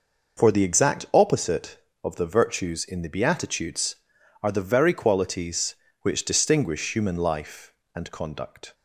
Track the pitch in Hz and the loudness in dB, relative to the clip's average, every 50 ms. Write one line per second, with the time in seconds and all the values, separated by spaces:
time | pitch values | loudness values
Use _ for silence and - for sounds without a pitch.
0 | _ _ _ _ _ _ _ - 120 110 98 101 98 87 85 - 135 143 - - | _ _ _ _ _ _ _ 4 4 6 6 6 2 4 4 2 2 2 2 -2
1 | - - - 170 208 - - 113 - - 82 - - - - _ _ _ _ _ | -6 4 4 4 6 6 2 -2 0 -2 -2 -2 -4 -8 -18 _ _ _ _ _
2 | - 87 - - 90 82 85 113 117 - - - 95 87 82 82 - - 92 90 | -8 -8 -4 -4 -6 2 4 2 2 2 0 -4 -4 -4 -4 -6 -8 -8 -6 -8
3 | 85 80 80 92 110 147 180 - - - - - 82 80 71 - - - - _ | -8 -6 -2 0 0 0 0 0 -4 -6 -4 -6 -6 -6 -4 -6 -6 -6 -6 _
4 | _ _ _ _ _ _ _ _ - 104 98 104 92 92 120 127 151 175 175 - | _ _ _ _ _ _ _ _ -4 0 0 -2 0 2 4 4 4 4 2 2
5 | - 113 101 95 92 - - 92 85 85 85 - - - - _ _ _ _ _ | 2 2 4 4 0 -2 -4 -6 -6 -6 -4 -4 -4 -6 -8 _ _ _ _ _
6 | _ 101 80 - - - - - - - 156 151 123 82 76 - - - - 113 | _ -2 -2 -2 -4 0 0 0 2 2 2 2 2 -2 -4 -4 -6 -4 -2 -2
7 | 107 98 87 87 85 85 78 76 76 - - - - - _ _ _ _ _ 87 | 0 0 0 0 0 0 0 -2 -6 -12 -16 -20 -20 -20 _ _ _ _ _ -12
8 | 85 - - - 87 78 73 - 64 - _ - - - _ _ | -10 -10 -8 -10 -8 -8 -8 -10 -10 -12 _ -20 -20 -20 _ _